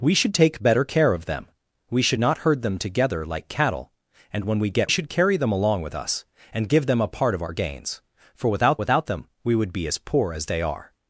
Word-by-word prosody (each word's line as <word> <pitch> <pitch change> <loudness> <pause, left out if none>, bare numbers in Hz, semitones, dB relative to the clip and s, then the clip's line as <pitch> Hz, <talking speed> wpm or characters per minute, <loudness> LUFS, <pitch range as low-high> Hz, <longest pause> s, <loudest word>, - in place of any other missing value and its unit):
We 155 +8 +4
should 200 - +4
take 160 -4 +4
better 120 +1 +5
care 155 +2 +3
of 85 -2 -6
them, - - -6 0.4
we 125 +1 +2
should 125 0 +3
not 125 +7 +2
herd 155 -6 +1
them 100 -5 -2
together 100 -4 -1
like 80 -1 -8
cattle, - - -1 0.4
and 105 -1 -4
when 110 0 0
we 105 -1 0
get - - 0
should 155 -6 +1
carry 185 +3 +3
them 110 - 0
along 100 -1 +1
with 75 - -9
us, - - -3 0.3
and 110 -1 -3
give 150 -2 +4
them 125 -4 +2
a 105 - +1
part - - 0
of 90 - -5
our 85 0 -6
gains, 70 -6 -5 0.3
for - - -1
without - - +3
without - - +1
them - - -6 0.2
we 120 - +1
would 110 -4 0
be 85 -2 -5
as 75 - -2
poor 85 - -1
as 75 0 -6
they 85 0 -2
are." 80 - -6
110 Hz, 245 wpm, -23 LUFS, 85-140 Hz, 0.4 s, better